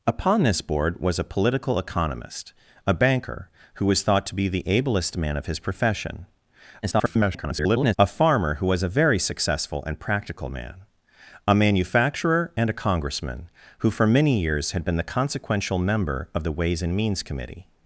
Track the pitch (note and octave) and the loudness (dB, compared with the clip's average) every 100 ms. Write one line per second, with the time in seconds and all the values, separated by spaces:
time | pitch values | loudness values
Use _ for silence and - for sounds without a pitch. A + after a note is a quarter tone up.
0 | - - F#3 A3 C3+ F2+ - D2 D#2+ - | -2 0 0 2 2 0 -2 0 0 0
1 | F2+ F2 E2+ - G#2+ C3 - G2 - F2+ | -2 -2 -2 0 0 0 -2 -4 -2 -2
2 | D#2+ A#1+ A#1 - - _ _ - - F#2 | -2 -4 -10 -14 -16 _ _ -8 -2 2
3 | B2+ C3 - - - _ - - G2 F#2+ | 2 0 -4 -12 -14 _ -20 -2 2 2
4 | - G2 - F#2+ G2 F2+ - G#2 C#3 G2+ | 2 0 0 -2 0 0 0 0 2 0
5 | - F#2 D#2 D2 D2+ D#2 - F2 A#2 G#2 | 0 -2 -2 -2 -4 -6 -6 -2 -2 -2
6 | - - - _ _ _ - - - - | -8 -10 -16 _ _ _ -20 -8 0 0
7 | - A2+ G#2 F2 C#2+ - F2+ A#2 C3 F#2+ | 2 2 2 0 -6 -2 2 4 2 4
8 | G2 - D#3+ C3 D#2 D2+ F#2 F#2 F#2 A2 | 2 4 4 4 2 0 2 2 0 2
9 | D#3+ G#2 - - - D2+ - D2 D2 D#2 | 2 2 -2 -4 -2 -2 -4 -6 -6 -6
10 | - G2+ - - C2 C2 A#1+ F#2+ G2 _ | -4 -4 -4 -10 -8 -8 -10 -16 -20 _
11 | _ _ - - - G2+ G#2 G2 F2+ A#2+ | _ _ -20 -6 2 4 6 4 4 2
12 | C3 - E3+ E3 E3+ - A2+ G#2 G#2+ F2 | 2 0 0 0 0 -2 -2 0 0 0
13 | C#2+ - C#2 B1 E2+ _ - _ A2+ - | -2 -6 -8 -8 -12 _ -20 _ -2 2
14 | A2 B2+ D3+ A#2 D#2+ D2+ - F#2 E2 E2 | 4 6 4 2 2 0 -2 -4 -2 -2
15 | - - C#3 C3 - G#2 - F#2 F#2 G#2+ | -2 -4 -4 -6 -2 -2 0 0 0 0
16 | E2 C2+ E2 - D#2+ D2+ E2+ E2 E2+ F#2 | 0 -4 -4 -4 -4 -2 0 0 0 0
17 | A2 F#2+ - C#2+ B1 F2+ - _ | -2 -4 -6 -8 -8 -14 -18 _